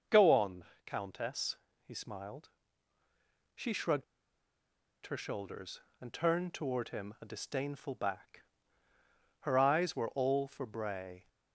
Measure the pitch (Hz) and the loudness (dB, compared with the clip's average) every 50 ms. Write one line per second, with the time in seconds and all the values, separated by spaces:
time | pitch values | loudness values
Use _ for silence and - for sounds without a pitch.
0 | _ _ - 214 202 170 139 117 104 95 92 90 - - - _ _ - - 110 | _ _ 8 10 10 10 8 8 6 2 -2 -10 -14 -16 -20 _ _ -8 -6 -6
1 | 98 98 - - 120 120 139 - - - - - _ _ _ _ _ - 117 - | -6 -6 -6 -6 -6 -4 -4 -4 -6 -6 -8 -8 _ _ _ _ _ -12 -12 -10
2 | - - 107 95 98 101 113 151 - - _ _ _ _ _ _ _ _ _ _ | -10 -10 -8 -8 -8 -10 -10 -12 -16 -20 _ _ _ _ _ _ _ _ _ _
3 | _ _ _ _ _ _ _ _ _ _ _ - - 240 214 - - - 151 139 | _ _ _ _ _ _ _ _ _ _ _ -8 -4 -4 -4 -2 2 2 2 0
4 | - _ _ _ _ _ _ _ _ _ _ _ _ _ _ _ _ _ _ _ | 0 _ _ _ _ _ _ _ _ _ _ _ _ _ _ _ _ _ _ _
5 | - - 143 123 - - 123 101 101 90 98 98 95 - - - _ _ _ _ | -8 -8 -8 -6 -4 -6 -6 -6 -6 -8 -10 -10 -10 -12 -12 -14 _ _ _ _
6 | 127 120 - - - 170 165 175 180 175 - - 160 131 127 123 117 - - 110 | -14 -12 -6 0 2 2 2 2 -2 -6 -6 -6 -4 -2 -2 -2 -4 -4 -6 -8
7 | 98 101 107 _ 117 101 113 - - - - 135 139 143 143 131 - 147 131 - | -8 -8 -12 _ -12 -12 -10 -10 -8 -6 -4 -4 -4 -4 -8 -8 -8 -10 -6 -2
8 | 107 98 95 - - _ - - _ _ _ _ _ _ _ _ _ _ _ _ | -2 -2 -2 -4 -12 _ -20 -20 _ _ _ _ _ _ _ _ _ _ _ _
9 | _ _ _ _ _ _ _ _ - 151 131 131 135 139 147 170 180 170 - 135 | _ _ _ _ _ _ _ _ -4 2 4 6 6 6 4 2 0 -2 -2 -4
10 | 117 113 - 139 131 131 135 139 139 135 - - 135 113 107 113 107 104 98 95 | -4 -4 -2 0 0 2 2 0 0 -4 -6 -10 -10 -6 -4 -4 -4 -4 -4 -6
11 | 92 92 90 90 - _ _ _ _ _ | -8 -10 -12 -14 -18 _ _ _ _ _